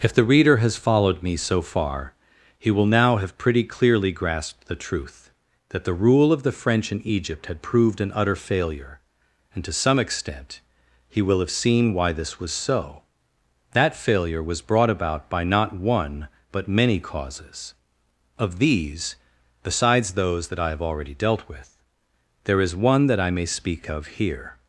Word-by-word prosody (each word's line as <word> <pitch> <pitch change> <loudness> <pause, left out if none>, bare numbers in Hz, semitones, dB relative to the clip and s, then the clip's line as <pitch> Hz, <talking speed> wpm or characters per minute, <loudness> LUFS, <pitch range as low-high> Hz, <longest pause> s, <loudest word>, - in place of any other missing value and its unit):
If 115 -1 +1
the 125 - +6
reader 145 +3 +7
has 115 0 +1
followed 105 -5 +2
me 90 -1 -3
so 85 +3 0
far 70 -5 -5 0.4
he - - -1
will 105 0 +3
now 115 +2 +5
have 95 -2 -6
pretty 120 -1 +2
clearly 110 -6 +2
grasped 80 -2 -5
the - - -7
truth - - -9 0.4
that - - -6
the 90 -1 -3
rule 135 +8 +6
of 155 -4 +1
the - - -1
French 115 -3 0
in 100 +2 -5
Egypt 95 -8 -5
had 85 -3 -9
proved 115 -1 +2
an 100 -1 -3
utter 105 -2 0
failure, 75 -7 -5 0.5
and - - -7
to - - -7
some 135 0 +3
extent 120 - -5 0.5
he 105 - -1
will 95 -1 +2
have 90 - -3
seen 120 -2 +2
why 90 -2 0
this 80 -1 -8
was - - -6
so. - - -3 0.7
That - - +4
failure 80 -2 -1
was 85 0 -5
brought 115 +1 +3
about 80 -7 -4
by 90 -2 -3
not 105 +3 +1
one 90 -8 -2 0.2
but 100 +6 -6
many 110 +1 +3
causes. 70 -5 -11 0.6
Of 90 -5 -3
these, 80 - 0 0.5
besides 120 -4 +3
those 90 -3 -2
that 90 0 -7
I 85 -1 -1
have 80 +1 -8
already 75 -3 -6
dealt 110 +8 -1
with, - - -19 0.7
there 100 -1 +2
is 90 -2 -1
one 130 +7 +4
that 125 -7 +2
I 90 -1 0
may 90 -1 -2
speak 85 -1 -5
of 75 -1 -7
here. - - -6
95 Hz, 175 wpm, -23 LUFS, 85-115 Hz, 0.7 s, reader